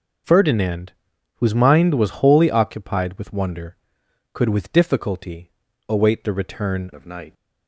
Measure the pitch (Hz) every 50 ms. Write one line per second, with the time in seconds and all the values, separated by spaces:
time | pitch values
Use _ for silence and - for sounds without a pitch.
0 | _ _ _ _ _ - 165 190 196 160 120 107 95 90 87 87 87 90 _ _
1 | _ _ _ _ _ _ _ _ 120 113 104 117 120 135 147 165 175 180 156 123
2 | 107 101 - - - 135 143 156 170 160 - 117 110 - - 110 - - 98 92
3 | 92 90 92 - 95 - - 98 95 92 85 85 85 82 - _ _ _ _ _
4 | _ _ _ _ _ _ _ - 120 113 104 104 - - - 175 170 - - -
5 | - 107 95 - - 95 85 85 87 _ _ _ _ _ _ _ _ - 110 101
6 | 107 110 113 - _ 110 95 95 95 - - - 104 98 95 92 92 92 73 69
7 | _ 85 87 87 80 78 _ _ _ _ _ _ _